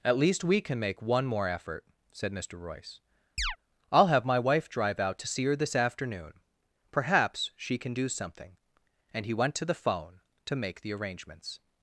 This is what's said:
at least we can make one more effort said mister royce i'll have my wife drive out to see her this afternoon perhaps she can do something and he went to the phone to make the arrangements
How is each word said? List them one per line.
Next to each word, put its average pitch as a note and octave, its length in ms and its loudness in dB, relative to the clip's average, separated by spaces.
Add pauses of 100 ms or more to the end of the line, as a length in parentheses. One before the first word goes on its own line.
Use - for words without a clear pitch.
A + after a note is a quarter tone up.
at B2 140 4
least F3 260 2
we F#3+ 180 4
can C3 180 -4
make G2+ 220 -2
one B2 260 2
more G#2 200 0
effort F2 380 -6 (260)
said G2 220 -6
mister F2+ 240 -8
royce E2+ 440 -12 (920)
i'll F3+ 160 8
have C#3 160 4
my B2 160 2
wife C3+ 300 2
drive G#2 280 0
out F#2+ 220 0
to - 80 -10
see - 160 -2
her C#3+ 120 2
this D3 200 -2
afternoon A#2+ 640 -2 (520)
perhaps D3 680 2
she - 200 -4
can A#2+ 160 -6
do B2+ 140 -2
something F#2+ 480 -10 (580)
and A2+ 120 -4
he A2+ 80 -2
went B2 220 2
to D#3+ 100 -4
the E3+ 100 0
phone F2+ 460 -2 (240)
to C#3+ 100 -2
make G2+ 240 -4
the G#2 140 -6
arrangements F#2 680 -10 (240)